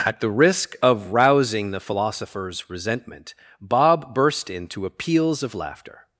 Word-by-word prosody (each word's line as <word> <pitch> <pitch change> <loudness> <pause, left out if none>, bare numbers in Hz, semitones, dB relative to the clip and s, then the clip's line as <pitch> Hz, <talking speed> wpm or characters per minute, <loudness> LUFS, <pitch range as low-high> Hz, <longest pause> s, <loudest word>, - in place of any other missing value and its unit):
At 110 0 -1
the 115 - -2
risk 165 - +3
of 105 -6 +2
rousing 120 -5 +3
the 95 - -6
philosopher's 100 -3 -6
resentment, 110 +7 -8 0.3
Bob 160 +12 +3
burst 145 +3 +1
into 90 +2 -9
a 95 - -5
peals 160 -3 -1
of 125 -5 -6
laughter. - - -12
110 Hz, 145 wpm, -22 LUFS, 100-140 Hz, 0.3 s, risk